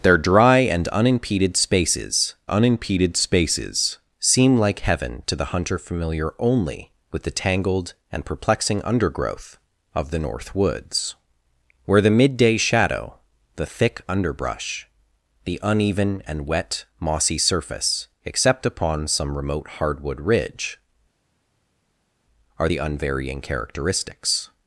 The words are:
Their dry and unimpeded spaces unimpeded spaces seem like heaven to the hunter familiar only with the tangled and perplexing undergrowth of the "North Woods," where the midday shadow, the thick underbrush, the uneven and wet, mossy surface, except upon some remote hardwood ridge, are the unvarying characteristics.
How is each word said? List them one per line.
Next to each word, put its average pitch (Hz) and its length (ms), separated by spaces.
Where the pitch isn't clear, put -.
Their 90 140
dry 110 420
and 85 280
unimpeded 107 680
spaces - 760
unimpeded 101 720
spaces - 800
seem 127 400
like 104 220
heaven 65 440
to - 100
the 71 120
hunter 90 320
familiar 80 600
only 117 520
with - 120
the - 80
tangled 95 640
and - 100
perplexing - 600
undergrowth 80 760
of 78 160
the 82 80
"North 65 360
Woods," - 600
where 98 160
the 107 80
midday 117 480
shadow, 64 580
the 78 80
thick - 420
underbrush, 82 840
the 87 180
uneven 101 640
and 76 200
wet, - 380
mossy 78 380
surface, - 680
except - 400
upon 78 400
some 71 300
remote 71 300
hardwood 71 420
ridge, 87 560
are 85 100
the 85 120
unvarying 69 640
characteristics. - 1080